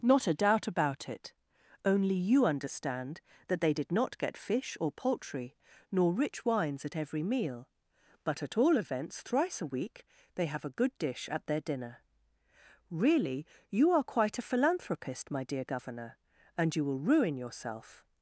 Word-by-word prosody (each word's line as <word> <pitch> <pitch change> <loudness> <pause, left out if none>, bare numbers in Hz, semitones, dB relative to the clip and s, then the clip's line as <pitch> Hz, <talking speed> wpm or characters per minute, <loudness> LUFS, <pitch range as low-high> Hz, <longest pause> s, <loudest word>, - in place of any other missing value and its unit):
"Not 260 +2 +6
a 170 - +3
doubt 205 +6 +4
about 145 -5 0
it; - - -10 0.5
only 195 0 +4
you 235 +9 +5
understand 140 0 -3 0.3
that 185 -2 0
they 160 -3 +4
did 150 +2 -4
not 235 +8 +1
get - - -3
fish 240 +6 -2
or 155 -3 -1
poultry, 145 - -3 0.3
nor 180 -3 +4
rich 280 +4 -1
wines 165 - +1
at 150 - -6
every 155 -1 -3
meal; 155 - -2 0.5
but - - -2
at - - -6
all 300 +8 +6
events 155 - -4
thrice 300 +9 0
a - - -3
week - - -6 0.3
they 175 - +1
have 150 0 -5
a 145 -3 -7
good 255 +2 +1
dish 140 -7 -3
at 155 +1 -4
their 150 0 +1
dinner." 125 -6 -7 0.9
"Really, 175 - +3 0.3
you 275 - +6
are 320 -6 +5
quite 220 -1 +1
a 245 - -6
philanthropist, 250 - 0
my 135 -2 -2
dear 130 0 -4
governor, 120 -3 -8 0.4
and 165 -2 +1
you 155 - +2
will 135 -2 -2
ruin 235 - +4
yourself." 120 -2 -10
165 Hz, 170 wpm, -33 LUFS, -, 0.9 s, Not